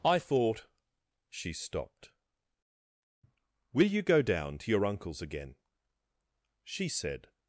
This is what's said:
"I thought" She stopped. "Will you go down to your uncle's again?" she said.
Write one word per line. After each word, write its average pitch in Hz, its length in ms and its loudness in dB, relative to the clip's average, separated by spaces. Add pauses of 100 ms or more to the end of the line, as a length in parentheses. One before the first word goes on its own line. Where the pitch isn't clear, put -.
"I 175 140 4
thought" 120 500 2 (600)
She - 240 -8
stopped. - 560 -10 (1600)
"Will 143 140 6
you 208 160 0
go 160 220 4
down 76 340 -2
to 110 140 -2
your 101 140 4
uncle's 98 340 -6
again?" 71 360 -10 (1080)
she - 240 -6
said. - 420 -6 (200)